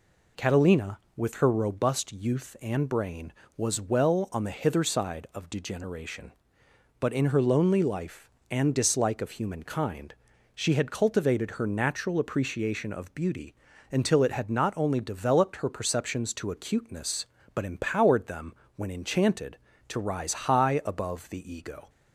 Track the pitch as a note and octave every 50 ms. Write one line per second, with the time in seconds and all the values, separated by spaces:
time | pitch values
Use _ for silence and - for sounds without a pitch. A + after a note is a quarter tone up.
0 | _ _ _ _ _ _ _ - - C3 C3+ C#3+ C#3+ E3+ G3 C#3 G2+ G2 G2+ -
1 | _ _ _ - A#2 A2 - - C#3+ C3 A2+ A2 G#2+ G#2 G2 F#2+ A#2 B2+ C#3 -
2 | - - G#2+ F#2 G2 A#2+ B2 C3 - - - - - A2 A#2 C3+ D3 C3+ B2+ A2+
3 | G#2 F#2 E2 E2 E2 E2 - - - _ _ - A2+ A2+ G#2 G#2 G2 F2+ B2 B2
4 | C#3 D#3+ E3+ F#3 F#3+ - - A2+ G#2 G2+ F2+ - - D#3 C#3+ E3 D#3+ - - B2+
5 | G2+ F2+ E2 D#2+ D#2+ - - G2+ F#2 E2+ G#2 G2 F2+ - G2+ F2 F#2 F#2+ F2 D#2+
6 | D#2+ D#2+ - - - F2 _ _ _ _ _ _ _ _ _ _ _ _ _ _
7 | - A#2+ A#2 C3 C#3+ C#3+ C3 C#3+ B2 B2 B2 D3 E3+ F#3 F#3+ G3 F3 C3 G2+ F2+
8 | E2+ E2+ - - - _ _ _ _ _ A#2+ B2+ C3+ D3 C3 C3 A#2 - - C3
9 | A#2 A2 A2+ - G2+ - - - A2+ G2+ F2 E2 D#2 - - D#3 D#3 A#2 E2 D2
10 | C#2+ - - _ _ _ _ _ _ _ _ - - E3+ D3 C#3 D3 - - -
11 | G#3+ G#3+ G#3+ G#3 D#3 C#3 B2 A2 A2+ A2 - - A#2+ G#2 G2+ G#2 A#2+ C#3 - -
12 | - F#3 F3 E3 D3 - - C#3+ C3 - - A#2+ A2 A2 G#2+ - - G#2+ G2 F2+
13 | F#2 - _ - E3 F#3 D#3 - D2+ D2 _ _ _ _ - - - _ - C3
14 | B2+ - D#3+ C#3+ C3 B2 - B2+ A2+ G#2 A2+ A#2+ C#3+ G3 - E3+ D3+ D3+ C#3 B2
15 | A2 A2 G2+ F2+ G2 B2 C3+ D#3+ F#3+ F#3+ - - - B2+ - - A2+ - - A#2+
16 | - - - B2 A#2 A2 - - - G2+ F2 - - - G#3 A3+ A3+ - - D#2+
17 | - - - - - _ _ _ _ _ _ A#2 G2 G2 F2 - - - - G3+
18 | A3+ F#3+ C3 A2 - - F2 D#2+ D#2 E2 - _ _ _ _ - G#2 G2 F2+ F2+
19 | E2 - - F3+ F#3+ A3 - - - C2+ - _ _ _ _ _ _ _ - A#2+
20 | G2+ G2+ F#2+ F2+ E2 D#2+ - - - - C3 B2+ C3 C3+ C#3 C#3 - G#2+ F2+ F2+
21 | F#2+ F2+ F2+ E2 - - G2+ F#2 F2 F2 E2+ E2 - - C#2+ C#2 - - _ _
22 | _ _